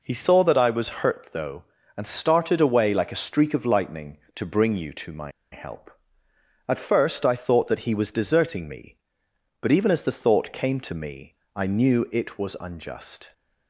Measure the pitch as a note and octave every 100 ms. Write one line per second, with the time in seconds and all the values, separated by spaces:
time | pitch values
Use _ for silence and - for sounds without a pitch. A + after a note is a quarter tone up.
0 | - B2 - F3+ F3 C3+ B2 A#2 A2+ -
1 | C3 - - E2 D2+ C#2+ _ _ _ -
2 | G#2+ - - E3 E3 E3+ D3 A#2+ G#2+ G2
3 | F2 - - - D3+ C#3 A#2+ G#2 E2+ D#2+
4 | D2 D2+ _ - F#2 G#2 A2+ G2+ D#2 C2+
5 | - D#2 D2 - _ - C#2 A1+ - _
6 | _ _ _ _ _ _ - C3 - F#3+
7 | D3+ - C3 B2 - A#2+ - A2 - G#2+
8 | G#2 A#2 G#2 D#3+ D#3 F#2+ D#2 C2 - _
9 | _ _ _ _ _ _ A2+ D#3 G#3+ E3+
10 | - - A#2+ G#2+ - - C3 C3+ - E2
11 | D2+ C2+ C#2+ _ _ G2+ G2 G2+ C3 A#2+
12 | - A#2 - - G2 - F2+ E2+ C#2+ B1
13 | - - - _ _ _